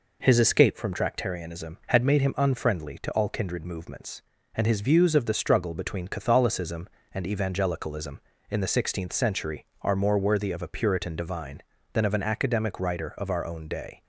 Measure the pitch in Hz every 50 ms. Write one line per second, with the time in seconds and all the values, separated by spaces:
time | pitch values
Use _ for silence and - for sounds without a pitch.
0 | _ _ _ _ - - 120 120 117 - - - 139 110 - - - 101 87 -
1 | 101 - - - - 104 90 87 82 82 85 85 85 80 78 - _ - - 120
2 | 123 135 143 143 135 139 - - 139 139 127 - - 123 101 85 76 73 71 -
3 | - - - - 107 - - - 107 90 87 85 78 87 85 82 80 - 67 -
4 | - - - - _ _ _ _ _ _ - - 107 110 113 101 104 123 156 170
5 | 180 170 151 147 117 110 104 - - - 127 101 85 87 82 80 90 - - 95
6 | 90 90 - - - - 117 127 123 113 - - 90 78 82 82 85 - _ _
7 | _ _ - 98 90 92 104 95 98 95 92 95 95 90 85 - - 80 73 76
8 | 78 78 67 - _ _ _ _ _ - 107 107 98 - - 127 - - - 104
9 | 90 87 - - 131 110 92 - - 78 78 73 _ _ _ _ - 98 98 98
10 | 98 104 104 101 98 101 107 101 104 98 85 87 90 78 - - - 104 95 90
11 | - 87 80 82 87 80 87 85 78 69 69 - - _ _ _ _ _ _ 113
12 | 110 101 101 104 - 151 - - - 123 117 107 110 107 - - 92 90 87 85
13 | 82 73 - - 101 92 92 87 85 85 85 80 78 80 85 78 62 - - -
14 | _